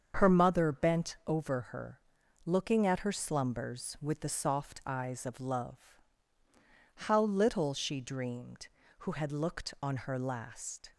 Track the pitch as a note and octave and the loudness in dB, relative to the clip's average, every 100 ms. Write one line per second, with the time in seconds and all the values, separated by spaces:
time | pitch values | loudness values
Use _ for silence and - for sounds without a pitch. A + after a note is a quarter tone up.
0 | _ - G3 F3+ F3+ F3 D#3+ C#3 E3 E3 | _ 6 8 10 8 6 2 2 2 2
1 | E3 - - D#3+ D3 B2+ A2+ B2 A#2+ B2 | -2 -8 -2 -2 0 -4 -4 -10 -10 -14
2 | _ _ _ _ - F#3 - A3+ G3+ F#3 | _ _ _ _ 0 0 2 2 4 2
3 | G#3 - - D3 B2+ A#2 A#2+ B2 - - | 0 -4 -2 0 0 -2 -6 -8 -12 -8
4 | D3 D3+ D3 - D#3 C#3 C#3 - - C3 | -4 -2 -4 -2 0 0 -4 -12 -6 -4
5 | B2+ B2 B2+ A#2 C3 B2+ B2 C3 - - | -4 -6 -8 -6 -4 -2 -4 -12 -20 -20
6 | _ _ _ _ _ - _ - _ - | _ _ _ _ _ -20 _ -20 _ -12
7 | - G#3+ G#3+ G3 A3+ G#3 C#3+ C3+ - C#3+ | 2 4 4 4 2 4 -2 -2 -4 -6
8 | B2 C3 B2 A#2+ B2 A#2+ - _ _ _ | -6 -6 -4 -6 -12 -16 -18 _ _ _
9 | - D3 D3+ D3 E3 - - - C#3 C3+ | -8 -4 -4 -2 -2 -4 -12 -6 -4 -4
10 | - C3 C3 B2 A#2 - - - - | -4 -4 -4 -6 -10 -12 -12 -12 -16